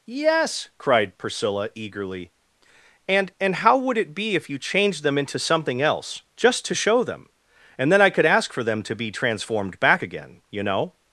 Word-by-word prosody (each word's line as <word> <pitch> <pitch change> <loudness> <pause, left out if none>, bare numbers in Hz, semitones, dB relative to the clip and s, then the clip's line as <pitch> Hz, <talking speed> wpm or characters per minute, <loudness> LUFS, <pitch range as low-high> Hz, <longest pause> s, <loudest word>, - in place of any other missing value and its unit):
'Yes!' 305 +3 0
cried - - +1
Priscilla 100 0 -4
eagerly, 95 -4 -10 0.8
'and 195 -1 +2
and 195 -1 0
how 225 +4 +6
would 260 -2 -2
it 165 -8 -4
be 205 -1 -2
if 160 - -3
you 140 - -6
changed 190 +3 0
them 145 -1 +1
into 140 -1 -3
something 160 -5 0
else, 155 - -1
just 245 0 +2
to 185 - -3
show 225 +7 +3
them, - - -10 0.5
and 130 +6 +1
then 200 +1 +7
I 195 - +9
could 175 - +2
ask 220 +7 +4
for 130 - -5
them 110 -2 -2
to - - -6
be 115 -2 -6
transformed 105 -4 -3
back - - +5
again, - - -12
you 100 -1 -7
know?' 105 - -3
155 Hz, 190 wpm, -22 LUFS, -, 0.8 s, I